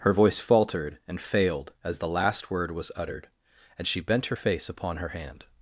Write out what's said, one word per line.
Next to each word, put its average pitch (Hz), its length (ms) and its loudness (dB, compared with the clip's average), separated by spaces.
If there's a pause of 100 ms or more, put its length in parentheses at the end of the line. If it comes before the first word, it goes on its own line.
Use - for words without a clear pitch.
Her 101 120 2
voice 101 260 6
faltered 92 580 2 (100)
and 90 140 -8
failed 92 520 0 (100)
as 87 160 -6
the 85 80 -4
last 90 420 0
word 87 220 -2
was 82 240 -4
uttered, 76 320 -8 (500)
and - 100 -4
she - 120 0
bent 110 300 0
her 123 80 -2
face - 320 0
upon 87 300 -6
her 85 100 -6
hand. - 380 -10 (160)